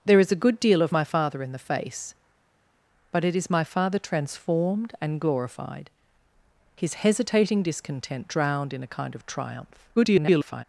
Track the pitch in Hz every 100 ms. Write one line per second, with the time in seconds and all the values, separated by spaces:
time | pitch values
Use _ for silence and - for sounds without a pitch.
0 | - 202 185 185 240 226 233 180 165 160
1 | 147 165 147 139 131 131 - 143 127 -
2 | - - _ _ _ _ _ _ _ _
3 | _ 175 175 180 - 170 156 185 190 196
4 | - 165 143 - - 165 175 208 226 -
5 | 151 151 156 131 123 - 135 139 147 _
6 | _ _ _ _ _ _ _ _ 170 -
7 | 214 214 226 214 202 208 170 147 - 139
8 | - 131 - 165 147 143 143 135 131 -
9 | 135 127 - - 123 120 - - _ 226
10 | 220 190 156 160 - 123